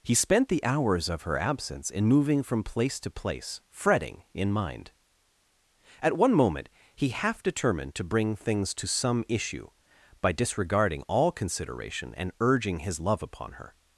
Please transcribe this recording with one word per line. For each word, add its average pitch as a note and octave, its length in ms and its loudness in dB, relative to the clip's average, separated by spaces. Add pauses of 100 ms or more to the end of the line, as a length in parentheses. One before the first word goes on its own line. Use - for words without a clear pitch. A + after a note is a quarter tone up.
He A#2+ 120 2
spent A#3 340 4
the E3 140 2
hours A2+ 460 2
of E2+ 140 -4
her D2+ 140 0
absence D#2 520 -4
in G#2 180 2
moving C#3+ 360 6
from A2+ 200 -2
place - 380 -2
to F#2+ 100 -8
place, - 580 -8
fretting - 540 0 (100)
in F#2+ 180 0
mind. F2 400 -4 (1080)
At D#3+ 160 2
one A#3+ 160 6
moment, G2+ 360 4 (260)
he C#3 140 0
half G#3 340 -4
determined F2 520 -2
to G2 100 -6
bring G#2+ 320 0
things G#2 380 -2
to - 120 -8
some A#2+ 400 0
issue, C#2+ 420 -4 (520)
by F#2 120 4
disregarding G2 760 0
all D3 240 2
consideration B1 840 -8
and F2+ 240 -6
urging A2 380 2
his E2 200 -6
love G2 240 0
upon - 300 -12
her. - 220 -18 (240)